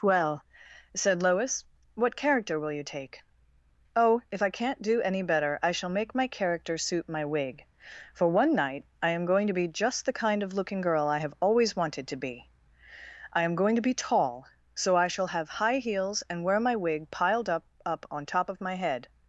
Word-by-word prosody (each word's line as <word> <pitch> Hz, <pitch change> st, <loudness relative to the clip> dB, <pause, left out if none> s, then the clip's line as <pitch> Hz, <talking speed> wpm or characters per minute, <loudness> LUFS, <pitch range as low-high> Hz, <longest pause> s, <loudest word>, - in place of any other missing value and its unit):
Well," 165 Hz, -7 st, +3 dB, 0.5 s
said 185 Hz, -1 st, +3 dB
Lois," 185 Hz, +8 st, +2 dB, 0.3 s
what 245 Hz, +2 st, +1 dB
character 245 Hz, -, +1 dB
will 150 Hz, 0 st, -4 dB
you 145 Hz, 0 st, -6 dB
take?"" 135 Hz, -3 st, -10 dB, 0.7 s
Oh, 230 Hz, +1 st, +5 dB
if 200 Hz, 0 st, -3 dB
I 200 Hz, -, +4 dB
can't 245 Hz, +6 st, -3 dB
do 225 Hz, +2 st, +2 dB
any 190 Hz, 0 st, -1 dB
better 150 Hz, -4 st, +1 dB
I 170 Hz, +1 st, +3 dB
shall 180 Hz, +1 st, -3 dB
make 215 Hz, +6 st, -3 dB
my 260 Hz, 0 st, +3 dB
character 170 Hz, -7 st, -2 dB
suit 165 Hz, +1 st, -2 dB
my 155 Hz, -2 st, -3 dB
wig. 140 Hz, -, -4 dB, 0.5 s
For 175 Hz, -, +1 dB
one 245 Hz, -, +5 dB
night 140 Hz, -, -1 dB, 0.2 s
I 170 Hz, -, +4 dB
am 170 Hz, +1 st, -1 dB
going 195 Hz, +3 st, +3 dB
to 200 Hz, -, +1 dB
be 180 Hz, -1 st, 0 dB
just 210 Hz, +10 st, -1 dB
the 265 Hz, -, 0 dB
kind 210 Hz, -3 st, +1 dB
of 195 Hz, -2 st, -5 dB
looking 195 Hz, 0 st, -3 dB
girl 160 Hz, -5 st, +2 dB
I 150 Hz, -, +2 dB
have 150 Hz, -1 st, -5 dB
always 220 Hz, +3 st, +4 dB
wanted 150 Hz, -7 st, -3 dB
to 145 Hz, -, -6 dB
be. 130 Hz, -3 st, -9 dB, 0.8 s
I 170 Hz, -, +3 dB
am 170 Hz, 0 st, +1 dB
going 200 Hz, +6 st, +3 dB
to 235 Hz, +1 st, +1 dB
be 255 Hz, -, +3 dB
tall, 130 Hz, -, 0 dB, 0.3 s
so 185 Hz, -1 st, +2 dB
I 175 Hz, 0 st, +5 dB
shall 185 Hz, +1 st, -1 dB
have 165 Hz, -3 st, -4 dB
high 225 Hz, +5 st, +1 dB
heels 205 Hz, -4 st, -2 dB
and 175 Hz, 0 st, -5 dB
wear 200 Hz, +3 st, +3 dB
my 245 Hz, -1 st, +2 dB
wig 160 Hz, -5 st, -3 dB
piled 215 Hz, +4 st, +1 dB
up 165 Hz, -1 st, -1 dB, 0.2 s
up 165 Hz, -3 st, -4 dB
on 150 Hz, 0 st, -7 dB
top 180 Hz, +4 st, 0 dB
of 195 Hz, -1 st, -9 dB
my 185 Hz, -1 st, -4 dB
head. 175 Hz, -9 st, -3 dB
180 Hz, 210 wpm, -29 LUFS, 160-210 Hz, 0.8 s, Oh